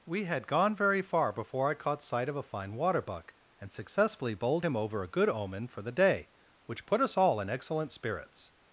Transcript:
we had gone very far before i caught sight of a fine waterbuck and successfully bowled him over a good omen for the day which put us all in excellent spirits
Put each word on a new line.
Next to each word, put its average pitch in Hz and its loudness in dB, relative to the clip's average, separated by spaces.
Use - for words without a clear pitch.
we 185 -2
had 165 -2
gone 190 4
very 196 4
far 156 2
before 131 0
i 151 0
caught 147 -2
sight 123 -2
of 147 -4
a 139 -4
fine 101 -6
waterbuck 120 -2
and 101 -12
successfully 131 0
bowled 139 0
him 151 0
over 107 -2
a 90 -6
good 202 2
omen 104 -4
for - -12
the 113 -6
day 151 2
which - -10
put 220 2
us 269 2
all 156 4
in 98 -2
excellent 151 -4
spirits - -6